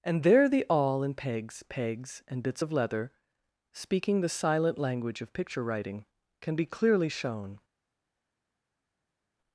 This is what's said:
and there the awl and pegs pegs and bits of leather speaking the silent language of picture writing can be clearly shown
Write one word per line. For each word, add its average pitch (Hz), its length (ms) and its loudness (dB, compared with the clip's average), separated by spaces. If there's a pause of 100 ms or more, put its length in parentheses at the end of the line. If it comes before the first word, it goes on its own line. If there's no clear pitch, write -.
and 170 200 0
there 254 260 8
the 269 180 2
awl 135 360 2
and 139 120 -2
pegs 113 480 -6
pegs 117 640 -6
and 127 140 -6
bits 127 220 -2
of 156 100 -2
leather 117 400 0 (600)
speaking 196 480 0
the 170 80 0
silent 160 500 0
language 123 420 -2
of 123 120 -10
picture - 300 -4
writing 104 420 -4 (360)
can 160 140 -4
be 160 100 0
clearly 196 440 2
shown 104 500 -8 (2000)